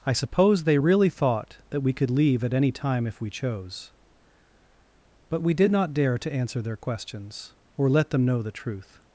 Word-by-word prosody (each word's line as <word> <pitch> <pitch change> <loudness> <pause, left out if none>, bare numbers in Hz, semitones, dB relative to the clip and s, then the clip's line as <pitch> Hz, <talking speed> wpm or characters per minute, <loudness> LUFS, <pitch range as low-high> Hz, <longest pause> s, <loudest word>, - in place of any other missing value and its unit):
I 135 - +1
suppose 180 - +3
they 155 -3 +4
really 185 +7 +5
thought 125 -8 -2
that 145 - -3
we 130 -1 +1
could 130 -1 -2
leave 130 -2 +3
at 125 0 -2
any 135 +1 +3
time 130 -2 -2
if 110 - -9
we 110 - -6
chose. 100 -6 -7 1.4
But 165 0 -3
we 170 +1 +2
did 195 +4 +4
not 190 -7 +1
dare 135 -4 +1
to 155 +3 -7
answer 125 -2 -3
their 110 0 -6
questions, 105 -2 -10 0.2
or 135 -1 +2
let 155 +2 +3
them 130 -4 +2
know 125 -2 +1
the 110 0 -8
truth. 100 -5 -11
130 Hz, 195 wpm, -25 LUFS, 115-150 Hz, 1.4 s, really